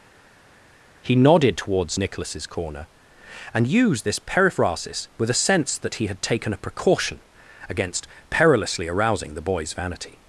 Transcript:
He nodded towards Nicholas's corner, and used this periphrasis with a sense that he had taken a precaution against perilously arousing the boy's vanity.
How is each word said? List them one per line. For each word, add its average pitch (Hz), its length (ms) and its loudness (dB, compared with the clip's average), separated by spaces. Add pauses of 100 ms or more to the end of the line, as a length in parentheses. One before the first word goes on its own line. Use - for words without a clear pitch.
(1040)
He 123 120 2
nodded 127 420 6
towards 92 420 -2
Nicholas's 87 480 -4
corner, 76 420 -8 (640)
and 117 140 2
used 190 380 2
this 104 140 -2
periphrasis - 920 -2 (100)
with 113 120 0
a - 100 0
sense - 380 0
that - 160 -6
he 110 140 -4
had 98 140 -8
taken 113 300 -4
a 98 60 -6
precaution - 640 -2 (480)
against 92 360 -4 (240)
perilously 104 580 2
arousing 90 460 -2
the 80 80 -8
boy's 82 320 -4
vanity. - 440 -8 (100)